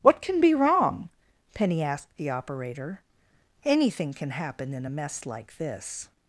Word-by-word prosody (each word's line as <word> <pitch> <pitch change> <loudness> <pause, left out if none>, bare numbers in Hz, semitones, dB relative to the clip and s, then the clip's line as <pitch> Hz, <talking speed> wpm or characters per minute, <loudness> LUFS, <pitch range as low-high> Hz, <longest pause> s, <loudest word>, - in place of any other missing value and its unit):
"What 290 +2 +8
can 375 -2 0
be 335 -1 +8
wrong?" 310 +5 +4 0.4
Penny 180 -6 +1
asked 140 -1 -4
the 150 -3 -4
operator. 130 +6 -7 0.6
"Anything 255 - +3
can 140 +1 -7
happen 135 -3 -6
in 130 -1 -7
a - - -6
mess 145 +2 -6
like - - -11
this." - - -7
150 Hz, 155 wpm, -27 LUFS, -, 0.6 s, What